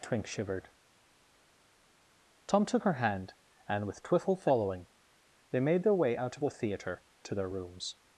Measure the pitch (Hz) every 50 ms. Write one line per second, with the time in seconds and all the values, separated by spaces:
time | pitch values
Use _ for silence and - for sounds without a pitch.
0 | - - 127 110 98 - - - 107 95 95 92 - - _ _ _ _ _ _
1 | _ _ _ _ _ _ _ _ _ _ _ _ _ _ _ _ _ _ _ _
2 | _ _ _ _ _ _ _ _ _ - - 202 208 - - 233 - 208 165 123
3 | 120 107 101 95 95 - - _ _ _ _ _ _ - 104 104 104 98 - -
4 | - - 180 170 - - 190 185 - 160 135 117 107 95 95 90 - _ _ _
5 | _ _ _ _ _ _ _ _ _ _ - 127 131 147 170 185 180 220 202 180
6 | 156 120 120 117 127 123 - 139 147 131 - - - 107 98 90 - 92 87 -
7 | _ _ _ _ _ - 104 98 95 92 95 95 90 90 90 92 - - - _
8 | _ _ _